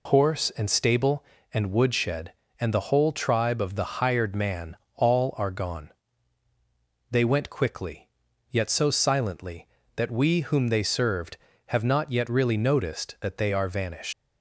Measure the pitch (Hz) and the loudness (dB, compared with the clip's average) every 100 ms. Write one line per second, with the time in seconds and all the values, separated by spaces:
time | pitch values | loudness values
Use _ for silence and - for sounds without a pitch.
0 | - 139 147 151 - - 104 - 123 117 | 4 4 4 0 -6 -4 -2 0 2 2
1 | 139 143 _ _ _ 110 101 101 127 - | 2 0 _ _ _ -2 0 2 2 0
2 | - 82 80 _ _ _ 117 107 - 143 | -4 -6 -8 _ _ _ 0 0 2 2
3 | 156 151 - 117 117 120 95 98 - - | 2 0 0 2 2 0 -2 -2 -4 0
4 | 127 123 107 104 101 90 82 - _ - | 0 2 0 0 -2 -4 -8 -14 _ 0
5 | 120 123 127 - 98 95 90 82 78 _ | 2 4 0 -2 -4 -2 -6 -6 -12 _
6 | _ _ _ _ _ _ _ _ _ _ | _ _ _ _ _ _ _ _ _ _
7 | _ 120 120 143 139 - 127 - 90 73 | _ 2 4 2 -2 -2 -2 -2 -10 -10
8 | _ _ _ _ _ 120 107 - 147 - | _ _ _ _ _ -2 0 0 0 2
9 | - 139 110 82 90 82 - _ _ - | 2 2 0 -4 -10 -12 -16 _ _ -4
10 | 117 117 147 175 147 147 120 113 101 - | -2 2 2 2 2 0 2 2 0 0
11 | 120 92 85 - _ _ - 120 117 143 | 0 0 -6 -14 _ _ -4 0 2 0
12 | 151 120 120 123 127 110 120 143 87 - | 0 -2 0 0 2 2 2 2 0 -6
13 | - - 101 - 104 98 95 98 92 - | -12 -8 -8 -2 0 0 -2 -2 -6 -8
14 | - - _ _ | -12 -12 _ _